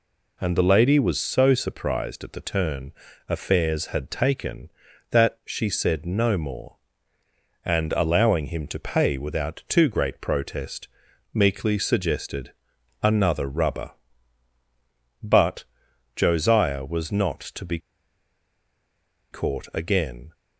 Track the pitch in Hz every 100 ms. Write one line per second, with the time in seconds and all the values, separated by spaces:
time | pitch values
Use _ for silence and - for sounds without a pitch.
0 | _ _ _ _ 92 87 90 98 127 147
1 | 104 76 - - 135 127 - - 73 60
2 | 58 - - - - 98 87 69 69 -
3 | - - - 85 - 90 80 78 - 80
4 | 67 - 131 135 - 55 64 _ - -
5 | _ 120 113 - - - 107 - 92 78
6 | 82 98 117 95 73 62 57 _ _ _
7 | _ _ _ _ _ _ - 82 78 80
8 | 80 87 113 85 71 82 73 80 - 160
9 | 131 67 73 82 73 - _ - 151 82
10 | 69 - - 73 67 73 67 - - _
11 | _ _ _ 113 101 - 110 104 - 113
12 | 87 73 - 71 65 _ _ _ _ _
13 | 107 110 95 71 69 73 78 - - _
14 | _ _ _ _ _ _ _ _ _ _
15 | _ _ 107 107 87 - - _ _ _
16 | _ - 90 85 87 113 80 69 67 82
17 | 80 101 92 65 - - 87 85 _ _
18 | _ _ _ _ _ _ _ _ _ _
19 | _ _ _ - 78 67 - - 85 98
20 | 73 60 67 _ _